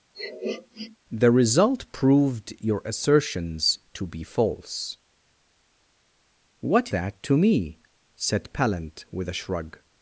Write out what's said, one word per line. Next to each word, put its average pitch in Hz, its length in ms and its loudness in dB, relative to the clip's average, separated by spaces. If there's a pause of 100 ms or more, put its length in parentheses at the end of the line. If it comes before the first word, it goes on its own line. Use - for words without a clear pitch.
(1120)
"The 117 200 4
result 131 600 4
proved 135 680 2
your 107 240 0
assertions 92 960 0 (140)
to 95 120 -6
be 82 180 -10
false." - 760 -4 (1600)
"What 208 340 0
that 90 340 -4
to 139 120 2
me?" 143 440 2 (360)
said - 380 -4
Pallant 90 580 -4
with 92 160 -6
a 90 60 -8
shrug. 82 460 -8 (220)